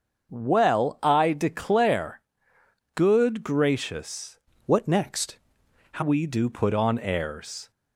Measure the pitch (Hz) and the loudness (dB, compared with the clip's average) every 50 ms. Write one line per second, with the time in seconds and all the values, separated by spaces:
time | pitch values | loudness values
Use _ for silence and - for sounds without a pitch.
0 | _ _ _ _ _ _ - 120 113 123 175 220 233 170 120 107 117 143 - _ | _ _ _ _ _ _ -14 -8 -2 0 2 4 4 4 4 2 0 -2 -4 _
1 | - 151 143 151 156 165 156 147 165 151 - - - - 202 226 240 220 147 98 | 2 2 4 4 4 2 0 0 -2 -4 -4 -6 -2 0 2 2 4 2 2 0
2 | 82 76 - - _ _ _ _ _ _ _ _ _ _ _ _ _ _ _ - | -2 -6 -12 -18 _ _ _ _ _ _ _ _ _ _ _ _ _ _ _ 2
3 | 165 196 214 233 240 247 226 208 - - 143 147 147 143 139 127 - - - 78 | 2 4 4 4 2 0 -2 -4 -6 -2 0 2 2 2 0 -2 -4 -8 -8 -10
4 | 73 - - - - - - _ _ _ _ _ _ - 156 - - - 160 202 | -10 -10 -14 -14 -14 -16 -20 _ _ _ _ _ _ 0 0 0 2 0 0 0
5 | - - - - - - - _ _ _ _ _ _ _ _ _ _ _ - - | 0 -4 -6 -8 -8 -8 -10 _ _ _ _ _ _ _ _ _ _ _ -10 -6
6 | 156 147 147 147 160 156 127 113 117 120 - - 117 104 104 104 110 117 113 117 | -2 0 0 0 -2 -2 -2 -2 -2 -2 -2 0 0 0 2 2 0 0 0 -2
7 | 98 98 90 85 80 76 76 78 - - - - - _ _ _ _ _ _ | -2 -4 -2 -2 -4 -6 -8 -12 -16 -16 -16 -16 -18 _ _ _ _ _ _